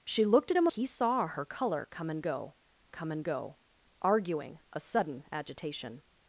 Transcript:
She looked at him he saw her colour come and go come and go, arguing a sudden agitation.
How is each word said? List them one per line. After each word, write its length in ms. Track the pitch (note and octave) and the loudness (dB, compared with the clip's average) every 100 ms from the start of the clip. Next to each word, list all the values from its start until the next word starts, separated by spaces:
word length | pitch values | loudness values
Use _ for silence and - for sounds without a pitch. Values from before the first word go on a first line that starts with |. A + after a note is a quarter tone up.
She 220 | - - | -2 2
looked 260 | G#3+ A#3+ - | 6 6 6
at 60 | F#4 | 4
him 120 | E4+ | 4
he 160 | - | 2
saw 420 | C4 - A#3 B3+ D#3+ | -2 0 2 2 0
her 180 | - D3 | -4 -8
colour 400 | - B3 D3+ - | -2 0 0 -4
come 220 | - D#3+ | -6 -4
and 120 | D#3+ | -4
go 320 | D#3 C3 A2+ _ _ _ _ | -2 -4 -6 _ _ _ _
come 220 | - D#3+ | -8 -6
and 120 | D#3 | -4
go, 320 | D#3+ C#3 A2+ - _ _ _ _ | -4 -4 -6 -14 _ _ _ _
arguing 560 | F#3 G#3+ F3 D#3 B2+ D#3+ _ | 4 4 2 -4 -4 -14 _
a 80 | - | -4
sudden 440 | - A#3 D#3+ C3 - | 0 0 0 -6 -8
agitation. 720 | D#3 D3 C3+ D#3 D3 A#2+ A#2+ _ _ | -10 -8 -8 -8 -8 -10 -12 _ _